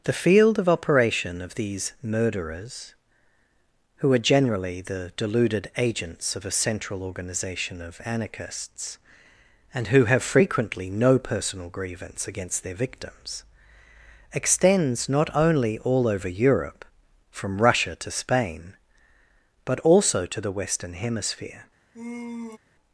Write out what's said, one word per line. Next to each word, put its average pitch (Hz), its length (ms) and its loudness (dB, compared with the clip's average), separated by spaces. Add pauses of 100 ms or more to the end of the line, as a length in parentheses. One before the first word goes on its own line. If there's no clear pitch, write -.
The 143 100 -2
field 214 440 6
of 185 100 0
operation 117 760 2
of 87 100 -12
these 101 480 -6
murderers, 107 960 -4 (1000)
who 143 160 2
are 120 120 2
generally 98 560 2
the 92 340 -8
deluded 110 600 0
agents 110 580 -4
of 95 80 -10
a 98 60 -6
central 101 540 -2
organization 90 800 -8
of 85 200 -16
Anarchists, - 960 -8 (760)
and 113 180 -6
who 131 160 6
have 120 180 2
frequently 107 680 2
no 120 300 4
personal 92 500 -6
grievance 90 580 -10
against 92 360 -8
their 92 100 -8
victims, - 680 -8 (920)
extends 165 760 2
not 143 280 2
only 143 440 2
all 127 280 2
over 101 200 -2
Europe, 95 560 2 (460)
from 98 320 -4
Russia 110 360 4
to - 120 -12
Spain, 92 640 -2 (920)
but 127 160 -2
also 165 440 6
to - 160 -6
the 101 100 -4
western 90 420 -6
hemisphere. 107 720 -8 (1300)